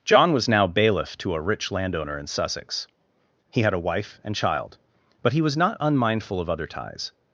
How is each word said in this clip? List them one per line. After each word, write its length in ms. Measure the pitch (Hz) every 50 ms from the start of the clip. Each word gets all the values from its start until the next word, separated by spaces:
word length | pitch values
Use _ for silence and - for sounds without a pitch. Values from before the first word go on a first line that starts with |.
| _
John 300 | - 139 127 156 175 156
was 160 | 123 104 -
now 180 | 110 104 101
bailiff 520 | 90 85 104 107 110 101 82 71 - - -
to 160 | - 101 85
a 60 | 78
rich 300 | 76 92 107 - - -
landowner 480 | 101 95 95 92 87 82 76 73 73 73
in 80 | 73
Sussex. 640 | 73 - - 82 78 - - - - - - - _ _ _ _ _ _ _ _ _ _ _ _ _
He 120 | - 131
had 120 | 110 107 95
a 40 | 90
wife 420 | 82 87 85 101 107 - - _ -
and 100 | 107 107
child; 440 | - - 92 78 69 53 50 - _ _ _ _ _ _ _ _ _
but 100 | - 120
he 100 | 117 160
was 140 | 156 156 139
not 200 | 156 175 202 - -
unmindful 600 | 147 151 147 135 120 110 110 110 104 - 101 90
of 80 | 85 82
other 180 | 82 80 78
ties. 460 | - - 71 58 50 50 - - - _ _ _ _